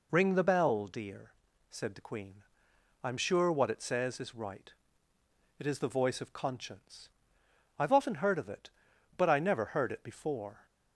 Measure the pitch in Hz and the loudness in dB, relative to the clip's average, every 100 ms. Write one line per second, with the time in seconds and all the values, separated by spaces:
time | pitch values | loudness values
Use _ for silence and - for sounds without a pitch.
0 | _ 160 190 185 180 180 160 107 101 120 | _ 2 4 4 4 4 4 2 -2 -8
1 | 101 107 110 _ _ _ _ - 113 98 | -10 -10 -18 _ _ _ _ -8 -8 -8
2 | - 110 98 101 _ _ _ _ _ _ | -10 -10 -10 -18 _ _ _ _ _ _
3 | 127 123 - 180 175 151 117 110 - 123 | -6 -4 2 2 4 4 2 0 -4 -2
4 | 127 - 127 113 104 95 - _ _ _ | -2 -6 -12 -8 -8 -10 -18 _ _ _
5 | _ _ _ _ _ _ 143 139 135 131 | _ _ _ _ _ _ -6 -2 -2 2
6 | 127 127 131 - 139 127 - 101 _ - | 2 0 -10 -6 -6 -6 -12 -14 _ -20
7 | - _ _ _ _ _ _ - 143 277 | -20 _ _ _ _ _ _ -4 4 4
8 | - 160 202 170 110 101 - _ _ _ | 4 0 0 0 -4 -12 -16 _ _ _
9 | _ - 180 143 180 151 104 160 120 104 | _ 0 4 4 4 0 0 0 -2 -4
10 | - - 156 131 101 107 _ _ _ | -12 -8 -6 -4 -8 -12 _ _ _